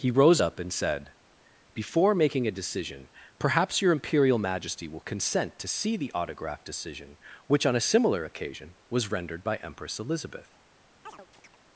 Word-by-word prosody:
He 130 - +2
rose 140 +7 +8
up - - 0
and 90 0 -6
said: - - -2 0.6
"Before 170 - +3
making 145 -7 +2
a 110 - 0
decision, 75 -7 -6 0.3
perhaps 175 +5 +2
your 185 -3 +5
Imperial 140 -5 +4
Majesty 90 -3 -4
will 80 +1 -12
consent - - -2
to - - -8
see 220 +1 0
the 130 - -6
autograph 85 -1 -6
decision 70 0 -9 0.3
which 145 0 +4
on 125 - +3
a 120 - +2
similar 225 0 +4
occasion 80 +4 -10 0.2
was 120 -4 0
rendered 85 -1 -5
by - - -1
Empress - - -9
Elizabeth." 155 +9 -7
120 Hz, 155 wpm, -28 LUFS, -, 0.6 s, rose